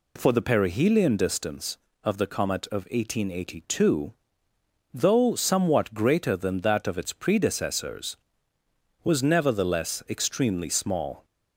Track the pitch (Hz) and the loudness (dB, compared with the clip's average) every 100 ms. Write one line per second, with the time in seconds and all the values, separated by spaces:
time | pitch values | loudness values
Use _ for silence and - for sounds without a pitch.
0 | _ - 139 120 107 113 95 92 185 220 | _ 0 2 2 2 2 2 2 2 4
1 | 170 101 90 - 87 71 - - _ _ | 2 2 0 -2 -6 -8 -10 -12 _ _
2 | 110 98 98 - 98 92 - 104 92 120 | -4 -2 -2 0 -2 -2 -4 -8 -4 -4
3 | 110 117 98 87 87 82 - - 208 85 | -4 -4 -4 -6 -8 -12 -10 2 2 2
4 | 73 - _ _ _ _ _ _ _ 131 | -4 -12 _ _ _ _ _ _ _ 0
5 | 165 233 247 165 - 190 180 135 95 107 | 2 4 2 0 0 2 4 2 0 0
6 | 113 165 - 92 92 92 107 107 - 87 | 2 2 0 -2 -2 0 0 0 -2 -4
7 | - - - 208 147 - 80 - 69 50 | -8 -6 0 2 2 -2 -4 -4 -8 -10
8 | - - _ _ _ _ _ _ _ _ | -12 -14 _ _ _ _ _ _ _ _
9 | - 147 139 170 147 104 90 85 82 - | 0 2 4 4 4 2 2 0 -2 -8
10 | - 117 - - 127 90 80 - 104 90 | -8 -6 -6 0 0 0 -2 -4 -2 -4
11 | 71 - _ _ _ | -4 -10 _ _ _